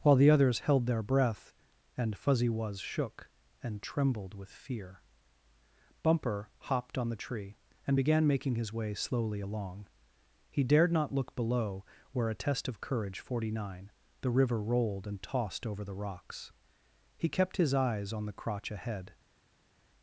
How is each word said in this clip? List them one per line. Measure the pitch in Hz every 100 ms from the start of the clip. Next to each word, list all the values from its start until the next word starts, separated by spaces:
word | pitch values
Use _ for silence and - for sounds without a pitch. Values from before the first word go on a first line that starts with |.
While | 151
the | 131 143
others | 151 135 120
held | - 139 120
their | 113
breath, | 107 135 123 110 - _ _ _ _
and | - 113 101
Fuzzy | - 127 120
Wuzz | 113 110 98
shook | - - 120 - - _ _ _
and | 120 104
trembled | - - 139 110 95
with | 101 98
fear. | - - 120 92 95 _ _ _ _ _ _ _ _ _ _
Bumper | 160 165 127 104 104 _
hopped | - 127 - 139
on | 117
the |
tree, | 110 - 117 98 - _ _
and | - 135
began | 135 156 156
making | 139 135 117
his | 107
way | 113 107
slowly | 104 - 123 113 104
along. | 98 107 95 95 104 _ _ _ _ _ _
He | -
dared | 127 147 170
not | 165 151
look | 139 123 -
below | 113 123 110 98 - - _
where | 127 113
A | 110
Test | - 139 -
of | 113
Courage | - 127 101 95
forty | - 120 110 110
nine | 101 92 101 _ _ _
the | 131
river | 120 131 117
rolled | 104 120 113 98 101
and | 101
tossed | - 127 104 - 113
over | 104
the | 98
rocks. | 98 101 90 _ - - _ _ _ _ _ _ _
He | 160
kept | - 185 -
his | 160
eyes | 135 131 107 104
on | 110 107
the |
crotch | - - 101 -
ahead. | 101 123 101 92 - _ _ _ _ _ _ _ _